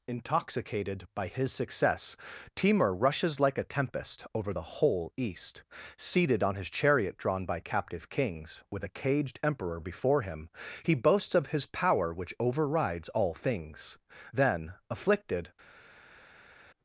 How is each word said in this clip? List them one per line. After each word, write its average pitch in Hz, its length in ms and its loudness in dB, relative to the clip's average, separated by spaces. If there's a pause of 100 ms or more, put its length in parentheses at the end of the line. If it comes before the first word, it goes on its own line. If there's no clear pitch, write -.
Intoxicated 113 1040 -2
by 98 140 -4
his 131 240 -2
success, - 640 0 (380)
Timur 180 400 4
rushes 139 460 2
like 139 180 4
a 104 60 -2
tempest - 680 -4
over 101 220 -2
the 82 240 -6
whole 92 400 2
East. - 480 -6 (320)
Seated 131 460 4
on 98 120 2
his 98 140 -6
chariot 135 480 2
drawn 95 300 -2
by 85 140 -2
captive - 500 -6
kings, 85 600 -4
with 98 140 -6
a - 60 -10
caged 143 520 -2
emperor 90 380 -2
before 127 400 0
him, 80 300 -8 (340)
he 170 80 4
boasts 165 420 4
of 165 120 4
his 147 180 -2
power 107 480 2
which 85 260 -6
overrides 123 720 0
all 101 240 2
things. 80 640 -6 (360)
Then, 95 420 2 (160)
afflicted 113 600 0 (1300)